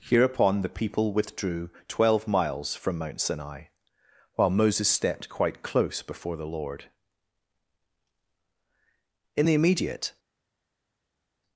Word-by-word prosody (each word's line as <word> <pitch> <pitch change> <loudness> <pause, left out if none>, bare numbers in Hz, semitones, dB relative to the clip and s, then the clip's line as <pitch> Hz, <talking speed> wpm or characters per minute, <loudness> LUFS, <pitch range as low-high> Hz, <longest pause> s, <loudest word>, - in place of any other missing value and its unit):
Hereupon 120 -5 +4
the 90 - -3
people 110 -1 -2
withdrew 95 -5 -3 0.2
twelve 110 -1 +3
miles 75 -8 0
from 90 -2 -4
Mount 80 -3 -5
Sinai, 75 0 -4 0.7
while - - +3
Moses 105 +1 +3
stepped - - +1
quite - - -2
close - - 0
before 85 0 -8
the 80 -1 -8
Lord. 75 -3 -7 2.5
In 150 - +3
the 165 - +5
immediate 165 +4 +2
100 Hz, 105 wpm, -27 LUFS, 80-110 Hz, 2.5 s, the